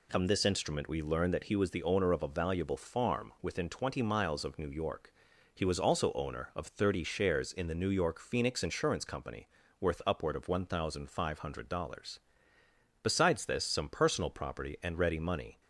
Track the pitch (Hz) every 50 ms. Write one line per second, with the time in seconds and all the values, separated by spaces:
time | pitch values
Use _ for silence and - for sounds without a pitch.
0 | _ _ - 95 92 92 104 95 - 101 95 - - - 76 73 73 - 78 80
1 | 76 76 80 82 87 90 87 78 - - 107 101 98 87 - 87 80 90 92 98
2 | 92 90 87 78 78 73 73 85 85 90 95 90 80 71 71 - - - - 123
3 | 123 107 73 55 110 104 - _ - 90 - - 87 82 - - 127 131 - 139
4 | 120 107 104 107 101 82 76 73 - 76 69 - 78 71 69 76 80 76 - -
5 | - - _ _ _ _ _ - _ _ _ - 101 92 90 92 82 117 170 160
6 | - - - 67 69 69 62 60 - - - - 85 - _ - 104 101 98 90
7 | 76 - - - 104 92 78 67 62 - - 90 90 82 80 85 92 98 98 95
8 | 87 82 80 - - - - 123 117 123 127 - - - - - - 151 113 78
9 | - - - 71 - - 60 - - _ _ _ _ _ _ _ 98 90 85 -
10 | - 101 101 - - 78 71 69 - - 90 92 92 - 95 85 80 80 78 -
11 | 71 71 - - 87 78 78 - - 78 67 - 58 - 87 87 85 64 - -
12 | - - - - _ _ _ _ _ _ _ _ _ _ _ _ _ _ _ _
13 | - 110 - - 156 180 151 - - - 64 67 - - - - 76 73 - -
14 | 156 160 - - 87 69 - - 73 67 71 - 69 71 73 - - 90 82 82
15 | 87 85 82 78 80 87 90 76 58 53 - _ _